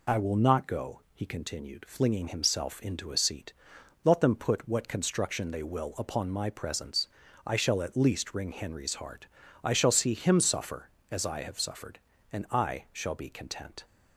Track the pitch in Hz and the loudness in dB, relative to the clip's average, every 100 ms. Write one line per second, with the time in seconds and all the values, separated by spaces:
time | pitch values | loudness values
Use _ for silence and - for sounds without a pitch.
0 | - 113 98 101 123 131 131 82 65 - | 2 2 4 4 6 6 2 -4 -4 -12
1 | _ - 101 87 78 78 71 71 - - | _ -10 -8 -6 -8 -10 -10 -14 -16 0
2 | 127 104 85 87 76 - 67 - 101 85 | 2 2 -4 0 0 0 -4 -6 -8 -8
3 | 73 67 - 73 - _ - - - _ | -4 -2 -2 -2 -14 _ -20 -20 -20 _
4 | 156 170 139 110 - 104 - 113 - 98 | 4 6 4 4 0 0 0 -4 -2 -4
5 | - - 95 - 87 80 78 87 76 - | -2 -2 -4 -2 -4 -4 -6 -4 -6 -6
6 | - 117 92 95 104 - 80 73 - - | -4 -2 -2 -2 -4 -4 -6 -4 -2 -4
7 | - - - - - 113 - 101 85 123 | -4 -12 -20 -12 -2 2 4 2 2 4
8 | 135 87 - 98 95 - 95 80 69 - | 4 4 -4 -4 -6 -6 -8 -6 -6 -8
9 | 71 - - - - - 120 113 131 - | -10 -12 -20 -20 -20 -6 0 6 6 6
10 | 127 110 175 185 - - - - - _ | 2 2 6 6 6 0 -4 -12 -14 _
11 | _ 98 87 78 - - - - - - | _ -6 -4 -6 -8 -6 -6 -6 -14 -16
12 | _ _ _ 104 - 123 85 64 - - | _ _ _ -8 0 0 0 -4 -10 -8
13 | - 78 67 - - - - - - _ | -6 -6 -8 -12 -12 -12 -12 -16 -20 _
14 | _ | _